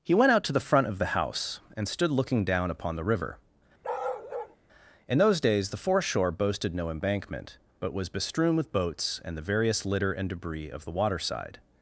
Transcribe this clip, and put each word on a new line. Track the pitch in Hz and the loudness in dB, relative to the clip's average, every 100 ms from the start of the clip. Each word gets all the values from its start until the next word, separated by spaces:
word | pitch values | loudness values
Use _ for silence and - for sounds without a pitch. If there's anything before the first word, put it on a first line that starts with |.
He | - | 4
went | 180 262 | 6 8
out | 226 | 6
to | - | 4
the | 139 | 0
front | - 139 123 | 6 4 4
of | 92 | 0
the | 90 | 0
house, | 90 69 - - - - - | 2 0 -4 -8 -10 -12 -6
and | 104 | -6
stood | - 175 | 0 2
looking | 135 127 123 | 2 2 2
down | 92 90 90 | 2 2 0
upon | 82 85 | -2 -4
the | 82 | -2
river. | 85 107 76 - _ _ _ _ - - - - - - - _ _ - - _ - | 0 0 0 -8 _ _ _ _ -8 -6 -4 -6 -8 -10 -10 _ _ -20 -20 _ -2
In | 135 | 4
those | 214 180 | 4 4
days | 117 104 98 | 2 2 0
the | 101 | -4
foreshore | - 190 - 107 90 | 0 0 0 0 0
boasted | 85 101 98 104 | 2 -2 0 -4
no | 87 82 | -2 -4
embankment, | 78 95 101 - 69 - - _ _ | -2 -2 -2 -4 -12 -12 -20 _ _
but | 92 | -6
was | 85 90 | -4 -6
bestrewn | 98 - - 165 160 | -6 -4 0 2 0
with | 147 | 0
boats | 98 87 76 - - | -2 -2 -4 -6 -6
and | - | -8
the | 80 | -8
various | 82 104 113 107 98 | -2 0 2 0 -2
litter | 98 98 | 0 0
and | 90 95 | -2 -6
debris | 90 85 78 76 | -6 -8 -8 -8
of | 73 | -10
the | 85 | -8
waterside. | 85 107 87 - 57 50 - _ _ | -2 0 -2 -4 -6 -10 -16 _ _